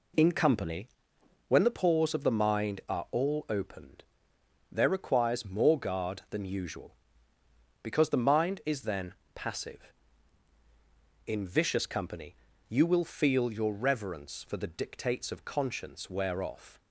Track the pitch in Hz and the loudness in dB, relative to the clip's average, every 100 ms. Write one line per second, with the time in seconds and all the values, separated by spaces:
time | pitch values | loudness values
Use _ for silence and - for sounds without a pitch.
0 | _ - 165 170 156 113 82 82 127 _ | _ 4 4 6 2 2 0 -4 -8 _
1 | _ _ _ _ _ 135 220 - 180 160 | _ _ _ _ _ 4 4 2 2 4
2 | 160 147 139 110 107 104 104 98 - 92 | 2 2 0 2 2 2 0 -4 -4 -4
3 | - 120 139 151 - 104 95 - 69 67 | -2 -2 0 -2 -2 -4 -4 -10 -16 -20
4 | _ _ _ _ _ _ _ 117 131 185 | _ _ _ _ _ _ _ 0 0 0
5 | - 127 117 120 98 98 135 160 104 92 | 0 2 2 -2 -4 2 4 4 0 -2
6 | 90 95 - 104 98 98 87 80 - _ | -4 -6 -8 -6 -4 -4 -6 -10 -16 _
7 | _ _ _ _ _ _ _ _ 113 127 | _ _ _ _ _ _ _ _ -4 2
8 | 120 131 120 151 175 196 - 143 110 98 | 4 4 4 4 2 -4 -4 -4 -2 -2
9 | 90 - _ - 117 - - - - _ | -4 -10 _ -8 -8 -6 -10 -12 -20 _
10 | _ _ _ _ _ _ _ _ _ _ | _ _ _ _ _ _ _ _ _ _
11 | _ _ - 107 95 92 123 117 - 107 | _ _ -6 -4 0 0 2 -2 0 -4
12 | 90 87 78 - _ _ _ 117 165 175 | -4 -8 -12 -16 _ _ _ 2 4 4
13 | 165 - 147 131 120 110 110 101 127 127 | 0 0 2 4 0 0 -2 0 0 0
14 | 101 80 71 - - 95 92 - - - | -4 -8 -10 -14 -8 -6 -6 -6 -8 -4
15 | 127 127 - 95 - - 135 - 76 67 | -4 -4 -6 -8 -4 -2 -2 -4 -10 -12
16 | - 95 95 90 87 62 - - _ | -6 -2 -2 -2 -4 -8 -20 -20 _